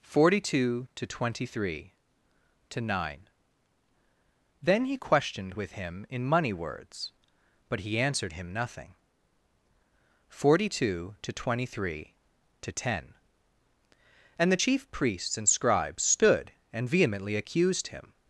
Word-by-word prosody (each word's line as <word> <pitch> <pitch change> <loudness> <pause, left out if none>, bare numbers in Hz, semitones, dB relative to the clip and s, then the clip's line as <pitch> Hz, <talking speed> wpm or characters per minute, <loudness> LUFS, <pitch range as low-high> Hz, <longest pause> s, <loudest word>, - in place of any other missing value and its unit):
Forty 170 +3 +4
two 125 -1 0
to - - -7
twenty 120 +1 -5
three 95 -9 -5 0.8
to 125 - -5
nine 90 - -4 1.3
Then 200 +8 +3
he 275 +1 -3
questioned 115 - 0
with 100 -2 -8
him 95 0 -9
in 125 -1 -6
money 155 - +3
words; 85 -2 -9 0.6
but - - -4
he 110 +2 -2
answered 130 - 0
him 90 +2 -11
nothing. 120 0 -6 1.3
Forty 165 +9 +3
two 95 +3 -3
to - - -7
twenty 125 0 -3
three 85 -7 -6 0.5
to - - -8
ten - - -4 1.2
And 170 +2 +4
the 185 -1 +4
chief 270 +3 +2
priests 115 - -1
and 105 -2 -7
scribes - - +4
stood - - +5 0.2
and 120 +2 -4
vehemently 105 - +2
accused 175 - +1
him. - - -15
120 Hz, 125 wpm, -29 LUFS, 100-155 Hz, 1.3 s, stood